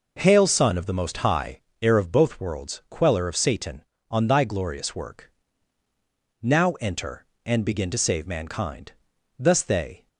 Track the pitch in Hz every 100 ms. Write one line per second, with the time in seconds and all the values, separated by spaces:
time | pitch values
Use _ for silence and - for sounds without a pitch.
0 | _ - 185 202 196 - 131 87 92 90
1 | 87 - 117 80 58 65 _ _ 113 110
2 | 87 123 156 - 92 76 69 - _ -
3 | 165 101 87 - 147 104 - 67 _ _
4 | _ 113 113 139 123 101 90 71 - 92
5 | 62 - - _ _ _ _ _ _ _
6 | _ _ _ _ 113 151 180 156 107 82
7 | 71 62 _ _ - 117 104 101 92 113
8 | - 85 80 82 80 - 90 67 - _
9 | _ _ _ - 135 180 - 95 67 -
10 | _